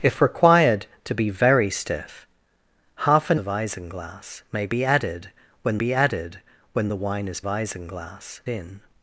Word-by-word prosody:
If - - +1
required 170 - +6 0.2
to - - -4
be 110 -1 -1
very 125 +2 +4
stiff, 95 - -6 0.7
half 150 +2 +3
an 170 - +3
of 100 - -3
isinglass 90 -4 -7
may 105 -1 -3
be 120 +4 -2
added 125 -11 0 0.3
when 110 -4 -1
be 115 +4 -1
added 130 -11 0 0.3
when 105 - -1
the 105 - -3
wine 100 0 -4
is 90 -3 -7
isinglass 95 -3 -7
in. 100 -5 -8
105 Hz, 145 wpm, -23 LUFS, 95-125 Hz, 0.7 s, required